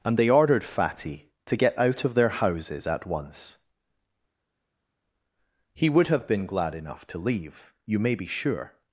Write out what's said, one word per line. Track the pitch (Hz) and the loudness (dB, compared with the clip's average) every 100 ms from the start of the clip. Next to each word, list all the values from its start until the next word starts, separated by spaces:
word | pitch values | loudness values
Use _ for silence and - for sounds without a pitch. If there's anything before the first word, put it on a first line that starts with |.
And | 117 117 | 0 2
they | 117 | 6
ordered | 135 151 123 | 6 6 2
Fatty | - - 82 - 80 71 _ _ | 2 -2 -2 -2 -10 -10 _ _
to | - | -4
get | 123 127 - | 2 2 4
out | 127 127 | 0 2
of | 135 | 0
their | 120 117 | 2 2
houses | - 101 85 80 76 - | 2 0 0 -6 -6 -4
at | 80 95 | -4 -4
once. | 80 71 - - - _ _ _ _ _ _ _ _ _ _ _ _ _ _ _ _ _ _ _ _ _ | -6 -6 -10 -10 -12 _ _ _ _ _ _ _ _ _ _ _ _ _ _ _ _ _ _ _ _ _
He | - 160 | 0 4
would | 151 170 | 4 4
have | 151 - | 0 0
been | 104 95 | -2 0
glad | 95 82 | -2 -2
enough | 80 78 65 - | -6 -12 -14 -12
to | 85 | -6
leave, | 104 113 78 - - _ - | -4 -4 -6 -18 -20 _ -4
you | 107 | 0
may | 117 | 0
be | 113 90 | -2 -4
sure. | - 147 90 62 _ _ | -4 -4 -4 -8 _ _